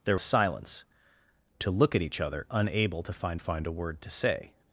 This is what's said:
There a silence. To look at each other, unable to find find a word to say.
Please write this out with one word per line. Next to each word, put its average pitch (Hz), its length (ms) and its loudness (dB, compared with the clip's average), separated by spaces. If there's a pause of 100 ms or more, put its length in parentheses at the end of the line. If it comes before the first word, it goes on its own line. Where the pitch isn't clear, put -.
There 101 120 4
a 92 40 2
silence. 98 640 2 (800)
To 98 100 0
look 110 240 4
at 90 60 4
each 78 180 -4
other, 76 320 -4
unable 104 500 0
to 87 120 -6
find 85 280 -4
find 82 300 -4
a 85 60 -4
word 82 300 -6
to - 100 -12
say. - 420 0 (180)